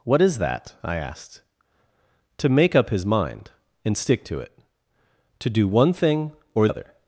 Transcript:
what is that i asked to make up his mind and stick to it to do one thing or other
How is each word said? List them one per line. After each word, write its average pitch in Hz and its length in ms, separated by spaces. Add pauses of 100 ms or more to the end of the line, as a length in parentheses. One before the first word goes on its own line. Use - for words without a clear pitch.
what 139 180
is 180 180
that 62 340 (100)
i 85 120
asked 69 460 (960)
to 147 100
make 147 260
up 127 140
his 92 160
mind 80 460 (340)
and 107 100
stick - 300
to 73 140
it - 180 (840)
to - 80
do 107 180
one 120 260
thing 151 420 (200)
or 107 120
other - 280 (140)